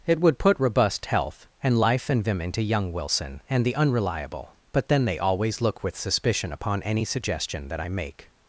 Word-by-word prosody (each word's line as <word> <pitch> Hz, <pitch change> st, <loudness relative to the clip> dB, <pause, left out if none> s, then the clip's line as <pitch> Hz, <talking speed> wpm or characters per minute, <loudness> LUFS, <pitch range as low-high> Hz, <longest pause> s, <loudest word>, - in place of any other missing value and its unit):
It 165 Hz, -1 st, +4 dB
would 165 Hz, -6 st, +5 dB
put 195 Hz, -3 st, +5 dB
robust 130 Hz, -4 st, +2 dB
health, -, -, -2 dB
and 125 Hz, -3 st, +3 dB
life 115 Hz, +4 st, +3 dB
and 125 Hz, -6 st, +2 dB
vim 100 Hz, -5 st, -1 dB
into 90 Hz, +6 st, -3 dB
young 105 Hz, -4 st, 0 dB
Wilson 70 Hz, -4 st, -2 dB
and 130 Hz, -2 st, +2 dB
the 125 Hz, +1 st, 0 dB
Unreliable, 105 Hz, -, -1 dB, 0.2 s
but -, -, 0 dB
then 140 Hz, -4 st, +4 dB
they 115 Hz, -, -1 dB
always 105 Hz, +5 st, 0 dB
look 110 Hz, -3 st, -1 dB
with -, -, -4 dB
suspicion -, -, 0 dB
upon 100 Hz, -1 st, -3 dB
any 110 Hz, +3 st, -1 dB
suggestion 70 Hz, -7 st, -3 dB
that 80 Hz, +3 st, -6 dB
I 85 Hz, +2 st, -5 dB
make. 90 Hz, -7 st, -7 dB
110 Hz, 200 wpm, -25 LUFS, 90-125 Hz, 0.2 s, would